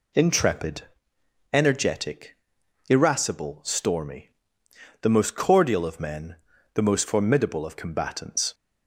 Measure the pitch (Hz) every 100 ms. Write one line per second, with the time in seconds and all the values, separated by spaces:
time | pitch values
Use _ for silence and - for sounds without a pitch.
0 | _ - 165 - 98 76 80 73 - _
1 | _ _ _ _ _ 139 147 131 90 73
2 | - 76 - _ _ _ _ _ _ 131
3 | 160 139 - 80 73 73 - - 104 85
4 | 73 65 - _ _ _ _ - - _
5 | 117 110 104 - - 190 156 98 82 -
6 | 78 76 82 87 _ _ _ - 104 98
7 | - 107 101 143 113 80 78 - 85 80
8 | 76 - - - - - _ _